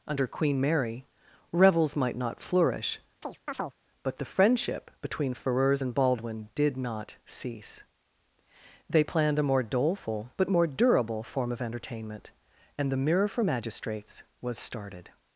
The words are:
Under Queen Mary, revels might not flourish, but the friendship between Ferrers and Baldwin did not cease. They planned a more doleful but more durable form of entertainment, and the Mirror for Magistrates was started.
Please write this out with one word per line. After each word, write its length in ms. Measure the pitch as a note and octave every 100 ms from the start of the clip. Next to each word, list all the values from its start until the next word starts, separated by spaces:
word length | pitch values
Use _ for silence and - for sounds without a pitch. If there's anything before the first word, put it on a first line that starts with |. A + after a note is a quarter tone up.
| -
Under 200 | C#3+ B2+
Queen 320 | - D3+ C#3
Mary, 460 | C3+ D#3+ A#2 A#2+ - _ _ - _
revels 440 | F3 F#3+ E3 D#3
might 200 | D3 B2
not 260 | - A#2+ A2
flourish, 580 | - F3+ D3+ A2+ - - _ _ C4+ - - - D#3+ _ _ _
but 160 | C3+ -
the 80 | C3
friendship 680 | - G3+ B3 - G2 - _
between 320 | - - C#3
Ferrers 500 | B2 C3+ B2+ C3+ C#3
and 120 | C3
Baldwin 560 | B2 C3 B2 A2+ A2 G#2+
did 220 | - D3 C3
not 400 | B2+ A2 G#2 -
cease. 580 | - - B2+ A#2 - - - _ _ _ _ _ _ - - - -
They 140 | D#3
planned 360 | D3+ E3 D3+ D3
a 60 |
more 180 | D3 C3+
doleful 680 | A2+ B2+ D3 G3 - A2 A#2+ -
but 120 | F#3
more 160 | F3 E3+
durable 560 | C3+ B3+ E3 A2+ A2
form 300 | A2 C#3 A#2+
of 100 | A#2+
entertainment, 680 | A#2+ A#2 - A2+ A2 G#2+ - _ _ _ _ -
and 140 | C#3
the 60 | C3+
Mirror 300 | C#3 F3+ G3+
for 160 | -
Magistrates 840 | G3+ B2 A2 - A2 G#2+ - - - _
was 180 | B2 A2+
started. 520 | - A#2 G2+ F#2 - _ _